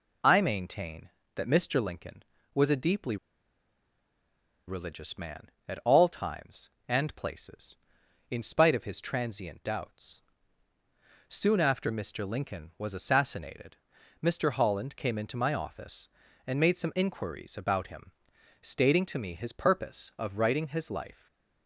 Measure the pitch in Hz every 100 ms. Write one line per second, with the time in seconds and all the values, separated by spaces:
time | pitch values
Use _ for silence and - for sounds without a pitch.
0 | _ _ 135 185 175 101 92 - 85 80
1 | 92 _ _ - 98 160 - 143 101 87
2 | - - _ _ _ 135 143 139 156 202
3 | 127 104 _ _ _ _ _ _ _ _
4 | _ _ _ _ _ _ - 92 85 -
5 | - - 82 - - _ - 98 120 143
6 | 175 - 85 - - - - _ - 123
7 | 151 - - - - - - - _ _
8 | _ _ _ 120 - - 165 127 - 92
9 | - 131 120 104 87 - - 107 - _
10 | - - _ _ _ _ _ _ _ _
11 | _ - _ - 202 208 147 131 120 110
12 | 104 - 98 117 143 90 80 _ 107 92
13 | - 135 135 98 71 - - - _ _
14 | - _ 160 - 156 131 113 101 131 -
15 | 127 110 107 120 127 131 78 - - -
16 | - _ _ _ - 135 160 175 165 180
17 | 190 - 90 76 90 - 98 95 90 80
18 | - _ _ _ _ _ - - 131 165
19 | 185 143 98 82 117 - - 190 - -
20 | - - 107 98 113 139 156 160 - 92
21 | - - _ _ _ _